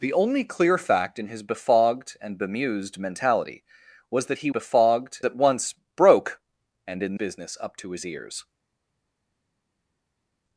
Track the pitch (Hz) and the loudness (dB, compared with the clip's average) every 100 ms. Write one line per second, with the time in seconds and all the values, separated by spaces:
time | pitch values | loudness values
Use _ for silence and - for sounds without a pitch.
0 | 131 160 214 277 - - 175 180 - 95 | -2 0 0 -2 -4 0 2 2 2 0
1 | 92 - 107 113 104 110 - 113 117 123 | 0 -8 -10 -12 -8 -6 4 4 4 0
2 | - - 104 95 98 110 139 101 101 92 | -10 -14 -12 -6 -4 -2 -4 -4 -6 -8
3 | 95 90 131 110 80 - _ - - - | -8 -2 2 2 0 -12 _ -20 -20 -20
4 | _ 123 127 135 147 117 - 123 113 117 | _ -4 -2 -4 -2 -4 0 4 4 2
5 | 127 - 127 123 139 123 - - _ - | -4 -6 -6 2 2 2 -6 -12 _ 6
6 | 190 113 - - _ _ _ _ - 92 | 8 8 4 -12 _ _ _ _ -12 -6
7 | 98 98 101 - 85 - 107 - 95 87 | -6 -4 -8 -8 -16 -12 -12 -12 -12 -10
8 | 90 73 53 - _ _ _ _ _ _ | -10 -12 -14 -16 _ _ _ _ _ _
9 | _ _ _ _ _ _ _ _ _ _ | _ _ _ _ _ _ _ _ _ _
10 | _ _ _ _ _ | _ _ _ _ _